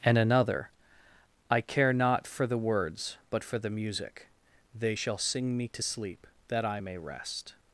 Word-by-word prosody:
And 120 -1 +7
another, 120 +3 +4 0.8
"I 120 0 +5
care 130 +3 +4
not 125 0 +3
for 130 - -1
the 120 0 0
words, 110 -8 -1
but - - -1
for - - -3
the 110 - -4
music. 105 -1 -5 0.4
They 110 -1 -1
shall 105 -1 -2
sing 125 -2 +1
me 120 -1 -2
to - - -7
sleep, 100 -7 -3 0.2
that 115 -1 0
I 105 -1 -2
may 95 -2 -8
rest." 70 -5 -8
115 Hz, 170 wpm, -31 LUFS, 105-125 Hz, 0.8 s, And